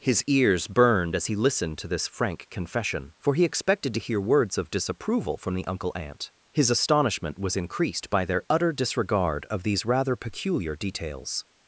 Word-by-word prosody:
His 125 -6 +3
ears 125 - +4
burned 100 -7 +4
as - - 0
he 110 - -2
listened 100 - +1
to - - -8
this - - -1
frank - - -4
confession, 70 +3 -4
for 140 -1 +1
he 180 - +5
expected 175 - +1
to 115 - -1
hear 110 -2 -2
words 100 - +3
of - - -3
disapproval - - -2
from 95 - -5
the 95 0 -3
uncle 90 0 -4
aunt. 75 -5 -8 0.2
His 140 -5 +4
astonishment 120 - +2
was 95 0 -2
increased 85 -2 -2
by 100 -2 +2
their 90 0 -1
utter 165 +2 +3
disregard 105 - 0
of 105 -3 -5
these 100 -3 0
rather 130 +2 +2
peculiar 115 - -4
details. 80 -6 -5
100 Hz, 180 wpm, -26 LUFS, 90-130 Hz, 0.2 s, he